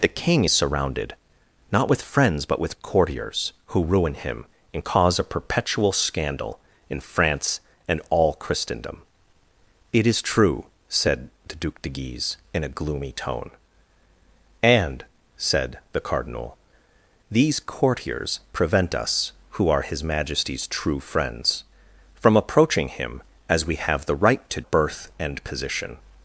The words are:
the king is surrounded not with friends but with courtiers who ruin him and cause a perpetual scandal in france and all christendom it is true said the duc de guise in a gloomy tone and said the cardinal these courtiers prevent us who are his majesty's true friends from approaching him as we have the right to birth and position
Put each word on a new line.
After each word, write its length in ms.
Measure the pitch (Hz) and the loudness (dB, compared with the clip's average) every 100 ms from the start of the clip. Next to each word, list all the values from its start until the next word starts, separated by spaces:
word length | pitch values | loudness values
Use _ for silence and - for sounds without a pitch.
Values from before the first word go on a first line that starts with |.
the 60 | 95 | -2
king 380 | - - 170 | 0 2 2
is 100 | 85 | 4
surrounded 600 | - 71 71 69 62 - - _ _ _ _ _ | 2 0 0 -2 -4 -8 -12 _ _ _ _ _
not 160 | 101 151 | 0 2
with 120 | 135 | 0
friends 440 | - - 127 73 | 2 2 2 2
but 160 | 69 - | -2 -2
with 200 | 80 - | -2 -6
courtiers 720 | - 101 82 65 55 - - _ - | 0 2 2 -2 -6 -6 -8 _ -2
who 160 | 98 | 0
ruin 300 | 82 95 82 | 2 2 2
him 320 | 69 69 58 - _ _ | -2 -6 -8 -12 _ _
and 100 | 76 | -8
cause 360 | - 98 90 87 | 0 4 4 4
a 60 | |
perpetual 680 | - - - - - - 104 | -2 -6 -2 -4 -2 0 2
scandal 680 | - - - 76 67 57 - _ _ _ | 2 -2 -2 -4 -4 -8 -10 _ _ _
in 120 | 71 | -10
france 580 | - - 80 73 - - _ _ - | -4 2 2 2 -4 -6 _ _ -4
and 120 | 80 - | -4 0
all 240 | 82 80 | 2 2
christendom 680 | - - 85 - 58 58 80 _ _ _ _ _ _ _ _ _ | 0 -4 -4 -4 -8 -10 -14 _ _ _ _ _ _ _ _ _
it 160 | 117 113 | 2 4
is 140 | 107 | 2
true 460 | - - 98 62 - _ _ | 0 4 4 4 -8 _ _
said 440 | - - 67 67 _ - | 0 0 0 -4 _ -16
the 80 | - | -6
duc 240 | 80 - | -6 -6
de 80 | 73 | -10
guise 480 | 67 65 62 - - _ | -8 -8 -6 -8 -8 _
in 100 | 87 | -4
a 120 | 71 | -4
gloomy 360 | 65 76 71 69 | -4 -4 -4 -6
tone 400 | - - 60 - - _ _ _ _ _ _ _ _ _ _ | -8 -6 -6 -8 -18 _ _ _ _ _ _ _ _ _ _
and 420 | 113 120 80 64 - _ _ | 4 6 2 -6 -14 _ _
said 440 | - - 73 64 - _ | -8 0 0 0 -8 _
the 100 | - | -6
cardinal 560 | - 71 60 60 57 - _ _ _ _ _ _ _ | -2 -4 -4 -8 -10 -14 _ _ _ _ _ _ _
these 300 | 110 156 139 | 2 4 0
courtiers 800 | - - 135 120 - 58 - - _ | -6 0 0 0 -4 -6 -6 -8 _
prevent 420 | - 82 95 87 | -2 2 4 2
us 380 | 65 58 - - - - | -2 -2 -2 -4 -10 -14
who 180 | - 87 | 0 2
are 120 | 73 | 2
his 200 | - 73 | 0 -6
majesty's 640 | 78 76 73 73 - 65 | -2 -2 -2 -4 -4 -6
true 360 | - - - 69 | -6 -4 -2 -2
friends 640 | - 80 65 57 - - - _ - - - - | -2 -2 -2 -2 -2 -4 -12 _ -20 -20 -20 2
from 160 | 113 107 | 6 6
approaching 500 | - - 156 - 67 | 6 4 4 2 -2
him 340 | - 60 62 - _ - | -6 -8 -8 -16 _ 0
as 160 | 82 | 0
we 100 | 78 | 0
have 300 | 76 - 73 | -2 -2 -2
the 100 | 73 | 0
right 340 | 73 104 131 - | 4 4 4 -4
to 120 | - | -12
birth 500 | - 82 76 - - - | 0 2 2 -4 -16 -8
and 240 | 73 69 | -6 -6
position 560 | - 69 67 - - - - - | -10 -8 -6 -6 -8 -14 -20 -20